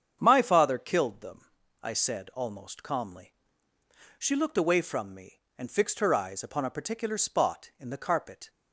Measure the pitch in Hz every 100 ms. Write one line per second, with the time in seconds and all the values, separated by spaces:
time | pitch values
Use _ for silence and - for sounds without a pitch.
0 | _ _ 220 269 247 170 143 127 - 175
1 | 127 - 95 - _ _ _ _ 117 113
2 | - 107 92 127 120 101 98 - - 135
3 | 107 90 92 _ _ _ _ _ _ _
4 | - _ - 277 311 - 165 175 156 131
5 | 101 95 95 _ _ - 123 - 208 -
6 | 202 120 95 98 - 147 131 - - 220
7 | 220 214 - - 110 82 - _ 120 135
8 | - 165 - 95 - _ _